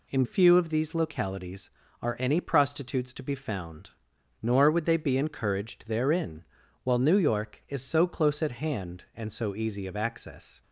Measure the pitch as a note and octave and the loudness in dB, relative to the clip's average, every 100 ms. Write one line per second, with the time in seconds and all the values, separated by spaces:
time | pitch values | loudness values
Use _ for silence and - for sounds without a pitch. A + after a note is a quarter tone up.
0 | _ C3+ B2+ - F3+ F3 E3 D#3 D#3 E3 | _ -2 0 4 6 6 4 -2 -2 -2
1 | D#3+ - G2 F#2+ F#2 F#2 - _ _ _ | -2 -2 -4 -4 -8 -10 -14 _ _ _
2 | A#2+ - B2+ D#3+ - D#3 C#3 - C3 C3 | -6 -2 0 0 2 2 2 -2 -4 -4
3 | B2+ - C3 C#3 - G2 E2+ D#2 G2 _ | -4 -8 -6 -6 -4 -4 -6 -12 -16 _
4 | _ _ _ _ A#2 B2+ D3 E3 D#3+ E3 | _ _ _ _ 2 4 4 4 2 0
5 | D3 C3 D3+ - A2 G2 A2 - - A2 | 2 0 0 -2 0 0 -4 -12 -4 0
6 | C3 F3 A2 D#2 - _ _ _ - B2 | 2 0 -2 -8 -16 _ _ _ -2 2
7 | C3+ G3+ D#3+ G#2 G#2+ - _ C3+ - D#3+ | 4 4 4 2 -2 -12 _ -6 0 2
8 | F3 - D3+ D3 D3+ A#2+ D#3 A#2 F2 F2+ | 2 2 0 2 -4 -2 -4 -2 -4 -10
9 | - - G#2+ - A2 G2+ A2 G2+ F#2+ G2 | -14 -8 -8 -2 -4 0 -4 -2 -6 -4
10 | A2+ - E2 D#2+ - - _ | -4 -6 -14 -12 -14 -14 _